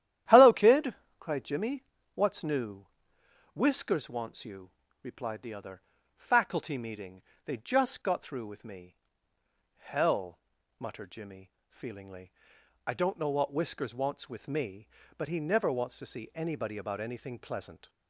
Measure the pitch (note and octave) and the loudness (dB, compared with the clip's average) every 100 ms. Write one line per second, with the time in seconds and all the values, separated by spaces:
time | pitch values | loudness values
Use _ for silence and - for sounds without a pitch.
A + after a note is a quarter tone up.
0 | _ _ - A#3 C4 - G#3 C#4 C4+ - | _ _ 10 12 12 10 6 6 2 -8
1 | _ _ - C#3+ - D3 A3+ C#4 _ _ | _ _ -6 -6 -2 -4 -2 -6 _ _
2 | _ - G3+ - D#3 C#3+ A2+ G2 G2 _ | _ 0 0 0 -2 -2 -2 -10 -18 _
3 | _ _ _ _ _ - C4+ C4 - D#3+ | _ _ _ _ _ 0 0 0 -2 -4
4 | - A#2+ A2+ - A2+ F#2+ F#2 _ _ _ | -2 -6 -6 -10 -14 -14 -16 _ _ _
5 | B2+ - A#2+ A2 A#2 G#2 G2 F#2+ _ _ | -14 -8 -8 -6 -8 -10 -12 -16 _ _
6 | _ _ - A#3+ - F3 - C3+ A2+ G#2+ | _ _ 2 2 2 -6 -4 -6 -6 -10
7 | F#2+ F#2 _ _ - A#2+ - C4 C4 - | -12 -16 _ _ -10 -8 0 2 2 -2
8 | - F3+ - C3 G#2+ G2+ A2+ F#2+ F2+ _ | -2 -2 -4 -8 -8 -12 -14 -16 -16 _
9 | _ _ _ _ _ _ _ _ - C#3+ | _ _ _ _ _ _ _ _ -8 0
10 | E3 A#2 F2+ - _ _ _ _ A#2 - | 2 0 -4 -16 _ _ _ _ -12 -12
11 | G2 - G2+ F#2+ F#2+ _ _ - B2 G2 | -14 -12 -14 -16 -20 _ _ -12 -12 -12
12 | G2 F#2 F#2 _ _ - _ _ - A#2 | -14 -16 -16 _ _ -20 _ _ -8 -2
13 | F3+ - D3+ C#3+ C#3 C#3 E3 - B2+ A#2+ | -4 -2 -4 -2 -2 -2 -4 -4 -8 -4
14 | C#3 C#3 - A#2 - D3 A#2 F#2+ A2+ - | -4 -4 -14 -12 -6 -4 -4 -10 -20 -20
15 | - - D3 E3 D3+ A3 F#3+ B2 B2 - | -20 -8 -6 -4 0 0 0 -2 -4 -8
16 | C3 B2 A2 D#3+ E3 D3+ A2 G#2 G2 G2+ | -12 -12 -12 -8 -6 -4 -6 -6 -6 -6
17 | A2+ A#2+ C3+ A#2+ - A2+ - D#2+ - _ | -6 -8 -10 -12 -8 -8 -8 -14 -20 _